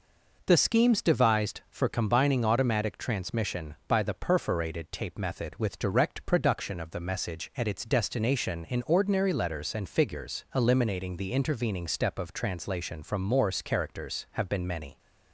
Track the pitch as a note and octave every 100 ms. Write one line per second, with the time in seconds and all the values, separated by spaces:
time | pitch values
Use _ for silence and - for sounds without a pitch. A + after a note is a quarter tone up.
0 | _ _ _ _ - E3+ - A3+ A#3+ A3
1 | - A#2 A#2 G#2+ G#2+ - _ - B2+ -
2 | G#2+ A#2+ C#3+ C3 A2 A#2+ C3 A2 G#2+ -
3 | - G#2 F#2 A#2 G#2+ F2+ D#2 - _ A2+
4 | G2+ - - F3+ - F2 E2 D#2+ D#2+ -
5 | G2 - F#2 - D#2+ - A2 - G#2 G#2
6 | D3+ - - F3 C3 A2 - F2+ E2 F2+
7 | F2+ F#2+ - E2 - - G#2+ G2 - B2+
8 | - A#2 A2+ C3+ - E2+ E2 B2 - F3
9 | G3 F#3+ G3 C#3+ F2 D2+ D2+ A2 G2 -
10 | B2 D2+ B1+ - - C3+ A#2+ B2+ A#2 F#2+
11 | F#2 F2+ F#2+ B2+ C#3 B2 A#2 F#2+ E2+ -
12 | G#2+ - F2 - A2 F2+ - F#2 - D#2
13 | - G2 G2 C3 G2+ - - G#2 D2+ -
14 | C#2+ - - - F2+ F#2+ F2+ E2+ D2 -
15 | _ _ _